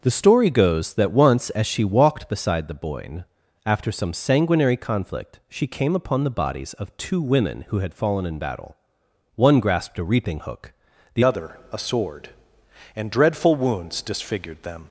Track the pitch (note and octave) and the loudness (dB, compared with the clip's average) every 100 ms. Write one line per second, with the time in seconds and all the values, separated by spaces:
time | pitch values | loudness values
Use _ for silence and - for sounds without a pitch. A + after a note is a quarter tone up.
0 | B2+ - G3+ A#3+ A3 B2 F#2 E2 E2 - | 0 4 6 6 4 4 4 2 -2 0
1 | G2 A2 D3 B2 - G#2+ G#2+ - G#2 G#2+ | 2 6 6 4 0 -4 -2 -2 0 4
2 | D3+ - - G#2 - E2 D2+ D2 D#2+ C2+ | 2 2 -8 -6 -2 -2 -4 -10 -8 -8
3 | - E2 - _ _ _ A2 G#2+ - - | -10 -12 -14 _ _ _ -2 -2 -2 -4
4 | F#2 F2 - C#3 E3 E3 C3+ B2 - G#2 | -6 -6 0 2 2 2 2 0 -2 -4
5 | F2+ B1 - - _ - C#3 - C#3+ F3+ | -4 -10 -10 -20 _ -8 -6 -2 -2 -2
6 | - C3 C#3+ A2 C#2+ C2 C2+ - G2+ - | -2 -2 -2 -2 -4 -4 -12 -12 -12 -12
7 | - F3+ C3+ C3+ F#2 A#1 - G#2 F#2 - | -4 -4 0 2 0 -4 -4 -4 -4 -4
8 | G#2+ G2+ F2+ D#2 D2+ B1+ - - _ _ | -2 -2 -4 -6 -8 -8 -14 -20 _ _
9 | _ _ _ - C3 C#3 G2+ F2 - - | _ _ _ 4 6 6 4 0 -2 -8
10 | E2 B2 - D2+ - A1 - _ _ _ | 0 0 0 -8 -8 -14 -18 _ _ _
11 | _ - B2 G#2 D#2+ - - G#2+ - B2 | _ 2 2 2 -10 -18 -12 -10 -4 -4
12 | F2+ D2 - - _ _ _ - - - | -4 -8 -20 -20 _ _ _ -20 -16 -10
13 | G#2+ A2+ D#3 D#3+ F3 D3 B2+ G2+ E2+ - | -4 2 2 4 2 2 0 -2 -6 -12
14 | - G2+ - G#2 F2 D#2 F2+ E2 D#2 | -8 -8 -6 -8 -8 -14 -14 -14 -18